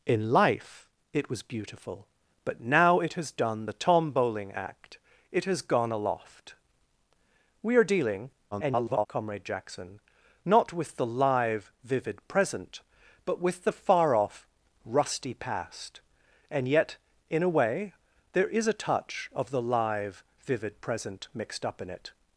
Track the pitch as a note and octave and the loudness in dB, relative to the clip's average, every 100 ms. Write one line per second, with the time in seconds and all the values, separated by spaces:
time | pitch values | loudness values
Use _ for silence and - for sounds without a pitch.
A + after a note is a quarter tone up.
0 | - A2+ A2 D3+ G3 A2 - - _ _ | 2 0 4 4 4 2 -6 -20 _ _
1 | _ D3 - A#2+ - A2+ G2+ - - F#2+ | _ -4 -4 -8 -8 -10 -10 -14 -12 -14
2 | - _ _ _ - - A#2 D3+ F3 F3 | -16 _ _ _ -8 -6 2 4 6 4
3 | E3 - D3 - A2+ A2 A2 - - E3+ | 0 -6 -10 -2 -2 -2 -8 -2 4 4
4 | D#3+ B2+ B2 G#2+ G2 G2+ F#2+ - - - | 4 0 0 -2 -8 -8 -10 -12 -20 -20
5 | _ _ _ F#3+ F3+ F3+ - C3+ A#2 A2 | _ _ _ -4 -2 -4 0 0 0 -2
6 | G#2 E2 - - - - _ _ _ _ | -2 -4 -10 -20 -20 -20 _ _ _ _
7 | _ _ _ _ _ _ G#3+ B3 F#3 G3 | _ _ _ _ _ _ 2 4 6 2
8 | A#2 G2 C3 _ _ G2+ D3 A#2+ A2+ A#2+ | 2 -2 -8 _ _ -4 0 0 2 0
9 | G#2 B2+ G#2+ G2+ - G2 - - F2+ G2+ | 0 -2 -4 -8 -6 -8 -8 -14 -14 -16
10 | _ _ _ _ E3+ A3 - E3+ D#3 - | _ _ _ _ 2 4 4 -4 -6 -4
11 | B2 A#2+ C3+ B2+ A#2 A2 - _ A#2 C3 | -4 2 2 4 2 -2 -6 _ -4 -4
12 | A2+ G2 _ G3 G3 F#2+ F2+ - _ _ | -4 -12 _ 0 0 -4 -10 -16 _ _
13 | _ _ - F3 F3 F3+ - - - F3+ | _ _ -8 -2 -2 0 -4 -2 4 4
14 | D#3+ A2+ G2+ - _ _ _ _ - B2+ | 6 4 2 -4 _ _ _ _ 0 0
15 | C#3+ - C3 A2+ C3 G2+ E2 - - - | 0 -6 -8 -8 -6 -6 -6 -14 -18 -18
16 | _ _ _ _ _ D3 B2+ D3+ - - | _ _ _ _ _ -4 2 2 2 -8
17 | _ _ _ D#3+ F3+ D#3 A2+ D3 G3+ _ | _ _ _ 0 2 4 2 0 -8 _
18 | _ _ _ F3+ G3 G#3+ A3 G3+ - A2+ | _ _ _ 0 2 0 0 -2 -2 -2
19 | - - - - B2 C3 A#2+ A#2+ A2 G#2+ | -2 -12 -8 -6 -2 -2 0 2 2 -2
20 | G2+ F#2 _ _ - A#2+ G#2+ - - A2+ | -4 -10 _ _ -6 -4 -4 -8 -6 -6
21 | A2 F#2+ - A#2 A#2+ - A#2 - F#2 F2+ | -6 -10 -12 -10 -10 -6 -8 -8 -12 -12
22 | - _ _ | -16 _ _